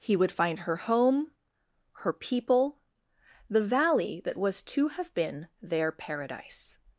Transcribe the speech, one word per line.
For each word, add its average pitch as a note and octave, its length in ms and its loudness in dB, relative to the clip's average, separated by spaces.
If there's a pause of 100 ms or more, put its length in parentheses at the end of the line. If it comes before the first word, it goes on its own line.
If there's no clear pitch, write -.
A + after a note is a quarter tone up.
He G#3 120 2
would F#3 160 2
find E3+ 280 0
her E3+ 180 -4
home, B3+ 540 2 (640)
her - 140 -2
people, B3+ 680 0 (680)
the G#3+ 140 2
valley A3+ 640 2
that - 100 -4
was G3 280 -2
to C#4+ 240 0
have E4+ 280 -8
been D3+ 340 -4 (140)
their D#3+ 300 0
paradise. - 880 -8 (180)